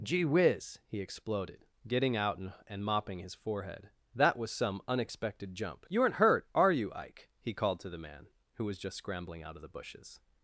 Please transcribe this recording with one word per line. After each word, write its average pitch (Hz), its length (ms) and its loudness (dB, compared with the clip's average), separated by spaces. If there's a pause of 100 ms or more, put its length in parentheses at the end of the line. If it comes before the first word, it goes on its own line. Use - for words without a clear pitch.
"Gee 170 220 2
whiz!" 151 600 4
he 107 120 -4
exploded, 98 680 -4 (200)
getting 123 300 2
out 104 220 0
and 92 140 -8 (120)
and 101 180 -8
mopping 104 360 0
his 90 160 -10
forehead. 98 560 -6 (240)
"That 139 200 4
was 117 140 -4
some 98 380 -2
unexpected 110 680 -4
jump! 92 380 -6
You 214 100 2
are 254 80 4
n't 170 60 -4
hurt, 196 400 6
are 185 160 6
you, 113 220 0
Ike?" - 340 -12 (140)
he 113 120 -4
called 95 280 0
to 95 80 -10
the 85 80 -8
man 76 300 -12 (260)
who 113 100 -6
was 101 140 -2
just - 180 -8
scrambling 85 480 -8
out 78 140 -12
of 73 40 -14
the 78 60 -14
bushes. - 540 -14 (220)